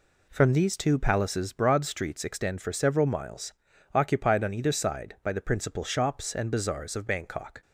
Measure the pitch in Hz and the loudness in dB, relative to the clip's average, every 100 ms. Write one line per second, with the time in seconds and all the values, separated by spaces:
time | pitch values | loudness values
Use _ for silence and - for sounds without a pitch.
0 | _ _ _ - 135 135 190 - 156 143 | _ _ _ 4 4 6 2 2 2 4
1 | - 101 98 92 95 - 117 143 147 - | 4 4 2 -2 -4 2 4 4 0 -4
2 | 82 - - - 98 92 - - 139 147 | -6 -4 -8 -4 -4 -4 -6 0 2 4
3 | 147 87 67 55 - _ _ _ _ 127 | 2 0 -6 -10 -14 _ _ _ _ 0
4 | 143 139 120 107 104 104 143 143 101 69 | 2 2 4 4 2 0 -2 0 -2 -4
5 | 55 - 101 95 - 113 - - 85 - | -10 -6 -4 -4 -2 -2 -2 -6 -4 0
6 | 131 - - - 113 113 101 73 78 107 | -2 -2 -8 -4 -2 -2 -2 -4 -6 -8
7 | 98 92 80 - - - _ | -4 -4 -4 -10 -10 -18 _